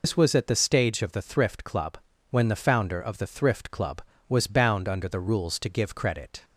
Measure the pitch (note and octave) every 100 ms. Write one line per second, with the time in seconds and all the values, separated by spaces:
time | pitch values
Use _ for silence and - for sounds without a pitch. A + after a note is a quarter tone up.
0 | - - D#3 C3+ - A#2+ - C#3 A#2+ -
1 | G2+ G2+ - - A2+ - - G2 D2+ -
2 | _ _ _ B2 A#2 G#2 - A#2+ F#2+ F2
3 | A#2 - F#2+ - C#3 A#2 - - E2 C2+
4 | - _ _ B2+ - G#2 A#2+ G2+ F#2+ F#2+
5 | F2+ F#2+ F#2 A2 E2+ - G2+ G#2 G#2 -
6 | G#2 D2 - - _